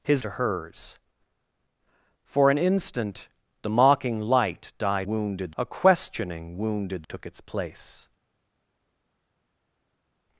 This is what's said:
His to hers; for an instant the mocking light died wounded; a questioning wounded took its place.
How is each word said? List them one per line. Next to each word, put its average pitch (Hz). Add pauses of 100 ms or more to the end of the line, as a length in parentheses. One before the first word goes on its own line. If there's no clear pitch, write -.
His 139
to 107
hers; 92 (1200)
for 139
an 147
instant 151 (340)
the 104
mocking 123
light 107
died 98
wounded; 101
a 120
questioning 90
wounded 98
took -
its -
place. - (2250)